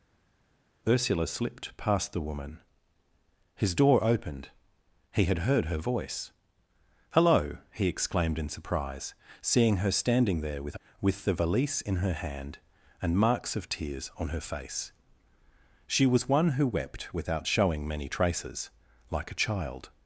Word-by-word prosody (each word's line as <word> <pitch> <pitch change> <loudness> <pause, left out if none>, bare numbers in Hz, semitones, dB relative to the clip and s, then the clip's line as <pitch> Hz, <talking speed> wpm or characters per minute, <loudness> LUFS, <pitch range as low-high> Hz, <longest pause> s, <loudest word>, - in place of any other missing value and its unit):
Ursula 120 -8 +3
slipped - - -5
past - - 0
the - - -2
woman. 75 +1 -8 0.9
His 95 -4 0
door 140 -4 +6
opened. 110 - 0 0.6
He - - +4
had 95 -3 +1
heard 130 - +2
her 80 +7 -2
voice. 120 -6 -3 0.8
"Hello!" 165 - +5 0.2
he - - 0
exclaimed 80 -2 0
in 75 -2 -4
surprise, 70 -2 -5 0.3
seeing 115 -4 +5
her 95 +2 +1
standing 95 -3 +3
there 75 -2 -4
with 75 0 -8 0.2
with 100 +1 0
the 100 - +3
valise 125 - +1
in 95 -2 -2
her 90 0 0
hand, 70 -3 -7 0.4
and 85 +3 +1
marks 115 +3 +2
of - - -6
tears 70 -3 -5
on - - -3
her - - -4
face. - - -6 0.9
She 135 - +4
was 125 0 +4
one 150 +5 +5
who 145 -1 +2
wept 120 - -4
without - - -3
showing 80 -6 +2
many 75 -2 -5
traces, 85 +2 -1 0.4
like - - -4
a - - -12
child. 75 - -2
90 Hz, 145 wpm, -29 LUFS, 75-120 Hz, 0.9 s, door